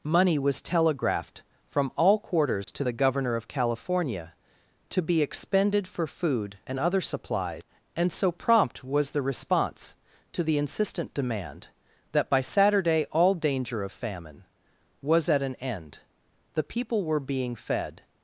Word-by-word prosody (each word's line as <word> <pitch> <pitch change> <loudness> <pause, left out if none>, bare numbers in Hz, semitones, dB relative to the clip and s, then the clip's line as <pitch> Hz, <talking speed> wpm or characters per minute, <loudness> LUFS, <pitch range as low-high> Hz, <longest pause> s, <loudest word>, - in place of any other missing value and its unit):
Money 170 0 +4
was 140 -1 0
telegraphed 165 -5 0 0.2
from 140 -3 0
all 195 +7 +6
quarters 145 - 0
to - - -4
the 125 -3 0
Governor 130 -1 +1
of 115 0 -5
California, 120 - -2 0.5
to 185 - 0
be 165 0 +2
expended 195 +6 +1
for 170 -3 -3
food 125 - -2
and 130 0 -4
other 175 +6 +2
supplies, - - -4 0.3
and 175 +2 +1
so 185 +1 +1
prompt 205 - +3
was 145 +2 0
the 145 - 0
response 135 -2 -1 0.4
to 175 - -1
the 155 -2 +1
insistent 170 +4 -2
demand 115 - -4 0.4
that - - +2
by 135 -1 +4
Saturday 190 -1 +3
all 180 +5 +5
danger 130 - -1
of 95 - -6
famine 90 - -8 0.6
was 160 +3 +2
at 140 -1 +4
an 130 -1 -3
end; 105 - -7 0.5
the 155 - 0
people 235 -5 -2
were 155 -1 +1
being 130 -3 -3
fed. - - -4
145 Hz, 150 wpm, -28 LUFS, 125-175 Hz, 0.6 s, all